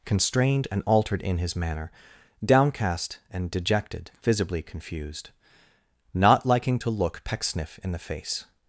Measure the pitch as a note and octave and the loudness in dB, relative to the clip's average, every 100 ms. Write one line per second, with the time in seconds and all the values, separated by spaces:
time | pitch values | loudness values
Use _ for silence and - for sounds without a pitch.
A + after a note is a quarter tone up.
0 | - G2 - B2+ C3 C#3 C3 G2 G#2 A2 | 0 0 2 2 2 2 -2 -4 2 2
1 | G#2+ G2 - F2 F2 F2 E2+ D#2 D#2 - | 2 -4 -2 -2 -2 -4 -4 -6 -10 -16
2 | - - _ _ A2 C3 C#3+ - G2+ E2+ | -20 -20 _ _ 4 4 4 0 -2 -2
3 | - - _ F#2 F2 F#2 F2 G#2+ - D#2+ | -6 -12 _ -6 -4 -4 0 0 -2 -12
4 | - _ - G#2 F2+ E2+ - E2+ - D#2+ | -12 _ 0 0 0 -4 -6 -14 -10 -10
5 | D2+ D#2 - _ _ _ _ _ _ _ | -10 -12 -16 _ _ _ _ _ _ _
6 | _ F2+ G2+ B2+ B2+ B2 - B2 A#2+ G#2+ | _ 4 6 6 4 2 2 -2 -2 0
7 | E2+ - - G#2+ - E2+ D#2 - F#2 E2+ | -2 -2 -8 -6 -4 -6 -8 -8 -6 -6
8 | - D#2 - - - _ | -6 -10 -8 -10 -12 _